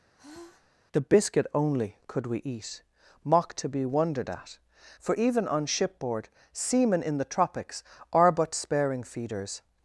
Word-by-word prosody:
The 155 - +3
biscuit 200 +9 +4
only 135 -9 0
could 130 -2 -4
we 120 -1 -4
eat; 120 -7 -8 0.4
mock 165 +3 +3
to 150 - -4
be 135 -1 -2
wondered 150 0 0
at; 70 - -11 0.4
for - - -1
even 230 -2 +1
on 150 0 0
shipboard, 135 - -2 0.2
seamen 240 -9 +2
in 155 -2 -2
the 135 - -1
tropics - - -2 0.3
are 170 +2 +8
but 160 -2 -1
sparing 140 -4 0
feeders. 110 -5 -8
145 Hz, 140 wpm, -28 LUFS, 125-165 Hz, 0.4 s, are